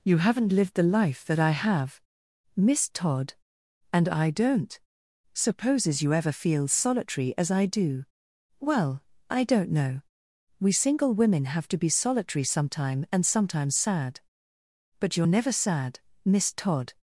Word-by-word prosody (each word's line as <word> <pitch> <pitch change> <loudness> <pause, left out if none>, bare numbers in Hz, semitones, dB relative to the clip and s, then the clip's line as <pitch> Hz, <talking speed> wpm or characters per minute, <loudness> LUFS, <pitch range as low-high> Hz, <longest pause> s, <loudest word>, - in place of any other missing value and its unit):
"You 180 -3 +4
haven't 225 +4 +2
lived 190 -1 +2
the 180 - +3
life 175 -6 +1
that 160 -1 0
I 160 0 +4
have, 155 -5 -1 0.5
Miss 250 +10 +3
Todd, 140 -6 -3 0.6
and 175 0 +3
I 160 -2 0
don't 240 - -1 0.5
supposes 225 - 0
you 150 0 +1
ever 160 -1 +1
feel 150 -1 -1
solitary 140 - 0
as 180 +1 0
I 190 +1 +2
do." 175 - -2 0.5
"Well, 160 - -1 0.3
I 255 - +1
don't 225 -7 +1
know. 135 -3 -1 0.6
We 195 0 +3
single 275 - +2
women 205 -10 +2
have 155 +3 -5
to 185 - -1
be 165 - 0
solitary 205 - 0
sometime 140 0 -2
and 185 -3 +2
sometimes 160 -10 +1
sad." 155 - -1 0.8
"But 165 - -1
you're 170 -1 +2
never 230 +10 +2
sad, 145 - -1 0.3
Miss 195 -1 +3
Todd." 150 -11 -4
175 Hz, 145 wpm, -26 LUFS, 145-215 Hz, 0.8 s, You